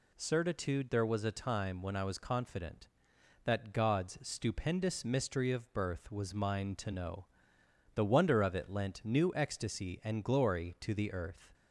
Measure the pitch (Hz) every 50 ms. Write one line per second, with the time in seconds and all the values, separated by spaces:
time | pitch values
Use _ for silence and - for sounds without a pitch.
0 | _ _ _ - - - 156 165 170 180 165 - - - 139 139 135 123 123 117
1 | 113 110 113 107 104 110 - - - 131 117 104 98 95 92 90 90 98 101 98
2 | 98 95 95 - - - 123 123 123 - - 95 85 78 - - - - _ _
3 | _ _ _ _ _ _ - _ _ - 117 110 - 107 98 117 110 110 104 98
4 | 92 92 - - - - - - - 117 110 - - 151 170 185 180 185 - -
5 | - 113 123 135 - - - 135 127 127 127 123 117 _ _ 107 95 90 87 80
6 | - - 107 101 101 90 95 104 104 98 98 98 98 98 95 - - 110 98 92
7 | 90 82 87 95 95 _ _ _ _ _ _ _ _ _ _ _ _ - _ -
8 | 107 98 117 147 185 170 127 107 101 95 90 92 - - 95 101 98 98 92 -
9 | - 107 117 143 170 180 - 147 147 - - - - 104 - - 101 90 90 -
10 | - 110 110 110 98 - 123 143 131 107 90 85 85 87 85 _ - - 104 98
11 | 104 101 92 90 85 85 87 - - - - _ _ _